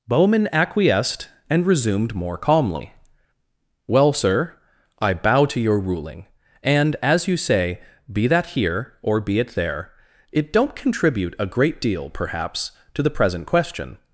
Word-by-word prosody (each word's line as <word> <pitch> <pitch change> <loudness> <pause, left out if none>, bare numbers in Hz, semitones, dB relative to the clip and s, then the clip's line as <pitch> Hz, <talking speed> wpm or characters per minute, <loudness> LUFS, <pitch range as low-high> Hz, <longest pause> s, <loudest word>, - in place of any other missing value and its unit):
Bowman 205 +4 +4
acquiesced, 175 +4 +1 0.2
and 165 +4 +2
resumed 115 - +1
more 90 -1 -5
calmly: 135 - 0 0.9
"Well, 140 +5 +5
sir, 140 -9 +1 0.4
I 105 -3 +1
bow 130 - +4
to 140 -3 -4
your 110 -3 +2
ruling, 90 -5 -7 0.4
and 145 +2 +3
as 160 +7 +3
you 180 -2 +1
say, 90 - 0 0.3
be 105 +3 +1
that 170 +4 +2
here 130 -6 -3
or 110 0 0
be 105 0 -1
it 120 -1 -3
there, - - -4 0.4
it 150 0 -2
don't 250 +7 +2
contribute 160 - -1
a 105 - -1
great 130 - 0
deal, 95 - -3
perhaps, - - -5 0.2
to - - -2
the - - +2
present 90 -2 -1
question. 170 -1 -2
130 Hz, 150 wpm, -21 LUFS, 100-165 Hz, 0.9 s, Well